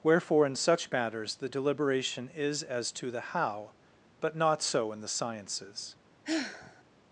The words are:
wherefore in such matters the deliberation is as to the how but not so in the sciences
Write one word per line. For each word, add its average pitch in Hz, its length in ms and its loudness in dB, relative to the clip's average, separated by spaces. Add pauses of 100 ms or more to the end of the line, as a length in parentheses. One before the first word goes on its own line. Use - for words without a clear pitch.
wherefore 160 420 6
in 135 100 -2
such - 360 2
matters 113 460 -2
the 131 140 -6
deliberation 135 840 0
is 147 280 -2
as 123 300 -4
to 131 180 -8
the 117 100 -6
how 107 520 -4 (480)
but 160 160 -2
not 160 260 2
so 113 300 0
in 107 80 -10
the 107 80 -10
sciences 104 880 -8 (1160)